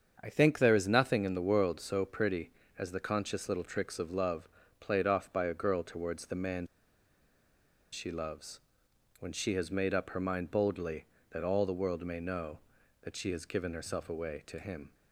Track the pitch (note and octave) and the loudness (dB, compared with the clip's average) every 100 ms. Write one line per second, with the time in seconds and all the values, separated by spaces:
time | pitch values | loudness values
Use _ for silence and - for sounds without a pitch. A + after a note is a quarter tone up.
0 | _ - A2+ - D#3 - B2 G#2+ F#2 A#2 | _ -16 -6 6 6 8 8 8 6 4
1 | C3+ A#2 G2 F#2 F2+ G#2 F#2 E2 - G2 | 6 2 2 0 4 4 4 0 -2 -2
2 | F#2+ - G#2 F2+ E2 _ _ - F#2+ F2+ | -2 0 0 0 -6 _ _ -10 -6 -6
3 | - G#2 G2 G2 - F2+ E2+ - F#2 - | -2 -2 -2 -6 -2 -4 -2 -4 -4 -4
4 | E2 F#2 F#2 E2 - - _ _ - G2 | -4 0 0 -2 -8 -20 _ _ -2 2
5 | F#2+ F#2+ - F#2 F2 D#2+ G#2 F#2 E2 E2+ | 4 2 0 -2 -2 0 0 0 -2 -6
6 | E2+ E2 - F#2 F#2+ F2+ F2 _ _ _ | -6 -6 -6 -4 -2 -4 -6 _ _ _
7 | _ _ _ _ _ _ _ _ _ - | _ _ _ _ _ _ _ _ _ -8
8 | - E2 D#2+ D2+ - - _ _ _ _ | -6 -4 -6 -8 -14 -18 _ _ _ _
9 | _ _ F2+ E2 - F#2 E2+ F#2+ F#2+ F#2+ | _ _ -8 -2 0 0 0 0 2 2
10 | - F#2 F#2 F#2 F2 G#2+ G2+ F#2 E2+ D#2 | 0 -2 0 -2 0 4 4 2 -4 -6
11 | - _ _ E2 F2 G2 F#2+ F2+ F#2+ E2+ | -10 _ _ -4 0 2 2 0 0 -2
12 | F2 E2+ F2 F2+ D#2+ D2+ _ _ _ _ | -4 -6 -4 -4 -6 -10 _ _ _ _
13 | - - G2 E2+ - G2+ F2 E2 - F2+ | -12 -6 -4 -4 -6 -6 -4 -6 -6 -6
14 | - D#2+ E2 D2 - D#2+ G2+ E2 C#2+ _ | -4 -6 -6 -6 -10 -12 -10 -10 -12 _
15 | _ | _